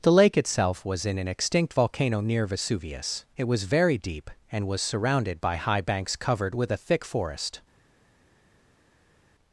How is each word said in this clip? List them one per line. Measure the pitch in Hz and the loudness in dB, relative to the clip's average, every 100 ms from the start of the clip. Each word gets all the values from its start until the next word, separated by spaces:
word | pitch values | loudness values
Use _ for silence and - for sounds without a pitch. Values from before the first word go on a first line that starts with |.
The | 165 | 8
lake | 180 202 | 8 8
itself | 151 - - 92 92 | 4 0 0 0 0
was | 98 92 | -4 -4
in | 107 95 | -2 -2
an | 92 | -4
extinct | 90 - 170 170 | -4 0 0 2
volcano | - 117 - 131 107 | 2 0 2 0 0
near | 107 117 104 | 0 0 0
Vesuvius. | 98 - 104 80 67 - - _ - | -4 -2 -4 -4 -10 -8 -10 _ -6
It | |
was | 120 120 | -2 -2
very | 98 151 180 120 | 2 2 4 2
deep, | 95 76 - - _ | -4 -8 -12 -20 _
and | 107 98 | -4 -2
was | 95 | -2
surrounded | - 110 117 139 101 82 | -2 -2 0 0 -2 -2
by | 90 85 | -2 -2
high | - 104 | 0 -2
banks | 95 98 95 - | 0 -4 -4 -4
covered | - 113 95 120 | -2 0 -2 -2
with | 123 | -2
a | 107 | -4
thick | - 170 | 0 -2
forest. | - 123 85 69 - - _ _ _ _ _ _ _ _ _ _ _ _ _ _ _ _ _ _ _ | 0 -4 -4 -6 -10 -10 _ _ _ _ _ _ _ _ _ _ _ _ _ _ _ _ _ _ _